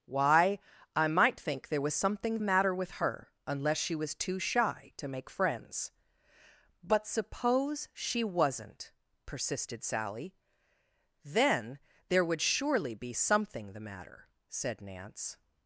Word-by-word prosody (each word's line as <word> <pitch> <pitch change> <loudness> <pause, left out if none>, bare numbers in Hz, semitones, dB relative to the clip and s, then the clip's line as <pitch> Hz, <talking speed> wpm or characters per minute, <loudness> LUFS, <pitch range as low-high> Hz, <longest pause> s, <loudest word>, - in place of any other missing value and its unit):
"Why, 155 +8 +5 0.4
I 155 0 +4
might 185 +11 +5
think 145 -5 -5
there 150 -2 -1
was 150 +1 0
something 210 +8 0
matter 190 -1 +4
with 185 -1 -5
her, - - -3
unless 150 +2 0
she 170 - 0
was 155 -1 -3
too 185 0 -2
shy 240 +3 0
to 140 - -7
make 130 -1 -8
friends." - - -2 0.9
"But 215 +4 +2
suppose 255 +7 -1
she 235 -1 -1
wasn't?" 170 - -1 0.3
persisted - - -4
Sally. 110 - -4 0.9
"Then, 145 - +2 0.3
there 185 0 +5
would 165 -2 -1
surely 265 - +2
be 120 +3 -9
something 120 - +1
the 105 - -13
matter," 100 -4 -14 0.2
said - - -4
Nance. 95 0 -9
165 Hz, 130 wpm, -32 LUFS, 135-210 Hz, 0.9 s, Why